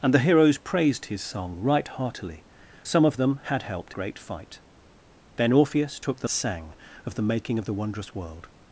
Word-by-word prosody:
And 135 Hz, -1 st, +3 dB
the 145 Hz, -, +8 dB
heroes 155 Hz, -1 st, +6 dB
praised 155 Hz, -8 st, 0 dB
his 100 Hz, -2 st, -7 dB
song 90 Hz, -3 st, -7 dB
right 145 Hz, +7 st, +2 dB
heartily, 95 Hz, -11 st, -8 dB, 0.4 s
some 165 Hz, -2 st, +4 dB
of 150 Hz, -, +3 dB
them 135 Hz, +2 st, +1 dB
had -, -, -2 dB
helped -, -, -9 dB
great -, -, -7 dB
fight. -, -, -13 dB, 0.8 s
Then 120 Hz, 0 st, +3 dB
Orpheus 145 Hz, +1 st, +3 dB
took 135 Hz, -2 st, -5 dB
the 120 Hz, -, -3 dB
sang 85 Hz, -11 st, -3 dB, 0.3 s
of -, -, -8 dB
the -, -, -3 dB
making 115 Hz, +2 st, -1 dB
of 110 Hz, -, -5 dB
the 110 Hz, -, -4 dB
wondrous 105 Hz, 0 st, -6 dB
world. 85 Hz, -3 st, -12 dB
120 Hz, 185 wpm, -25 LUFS, 100-145 Hz, 0.8 s, the